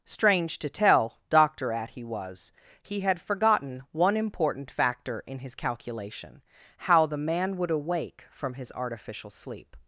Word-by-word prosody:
Strange 185 -6 +3
to 150 - -3
tell, 170 - +4
doctor 155 -5 +5
at 115 0 -4
he 125 - -11
was, 95 -6 -5 0.3
he 205 0 -5
had 190 -3 +1
forgotten 200 -12 +2
one 180 +6 +3
important 160 - -2
factor 125 -1 -1
in 135 0 -9
his 130 -1 -7
calculation: 115 -3 -7 0.4
how 165 -2 +6
the 150 -1 -5
man 175 +6 -1
would 175 -2 -2
awake 160 +2 -3
from 135 -3 -6
his 125 -1 -5
artificial 120 -3 -7
sleep. - - -5
150 Hz, 150 wpm, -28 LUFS, 125-175 Hz, 0.4 s, how